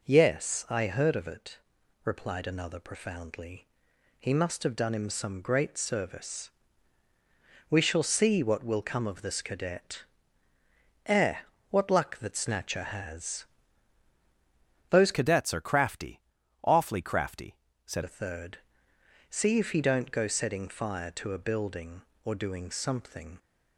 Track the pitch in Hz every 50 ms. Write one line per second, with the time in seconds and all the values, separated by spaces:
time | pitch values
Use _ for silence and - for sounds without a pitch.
0 | _ - 135 147 160 117 78 80 - - - - - - 123 117 113 95 90 135
1 | 143 160 151 107 82 82 80 - _ - - - _ _ _ _ _ _ _ _
2 | _ 110 104 - - 113 90 92 90 92 92 90 90 82 - 85 _ - - -
3 | - - 87 87 85 80 - - 85 85 90 92 _ _ _ _ _ _ _ _
4 | _ _ _ _ - 127 135 151 170 165 - - - 147 117 - 117 113 113 107
5 | 104 104 - - - 104 98 92 90 - 123 135 156 - - - - - 123 107
6 | 92 - - - - - - - - - _ _ _ _ _ _ _ _ _ _
7 | _ _ _ _ _ _ _ _ _ _ - - _ _ 151 160 156 - - 165
8 | 151 - - - 214 220 214 185 135 107 107 101 120 117 110 107 104 - - 123
9 | 117 104 95 - - 98 - - - - 98 92 95 90 87 - _ _ - -
10 | - _ _ _ _ _ _ _ _ _ _ _ _ _ _ _ _ _ _ _
11 | _ - 208 208 170 101 76 - - - _ _ _ _ - 196 196 196 190 180
12 | 156 - - - 117 101 - - - 120 110 95 - - - 92 87 - 104 101
13 | 90 80 80 82 - - - - - _ _ _ _ _ _ _ _ _ _ _
14 | _ _ _ _ _ _ _ _ _ _ _ _ _ _ _ _ _ _ - 185
15 | 196 185 - - 131 139 170 147 - - - 82 - - - 143 139 110 - _
16 | - 60 58 _ _ _ _ _ _ _ _ _ - - 151 165 - - 117 92
17 | - - - 90 71 - - - - - - _ _ _ _ _ _ - - 92
18 | 85 90 - - 104 92 87 85 85 90 101 - _ _ _ _ _ _ _ _
19 | _ _ _ - _ _ - - - 214 226 233 196 - - 160 135 135 131 131
20 | 120 - - 117 110 101 - - - 107 101 98 98 90 - - 113 107 98 90
21 | 85 85 - - - 107 95 92 92 113 110 110 104 101 92 90 82 82 85 92
22 | - _ _ _ _ 113 110 95 107 98 92 90 90 87 - - - 139 131 120
23 | - - - 85 80 80 90 - _ _ _ _ _ _ _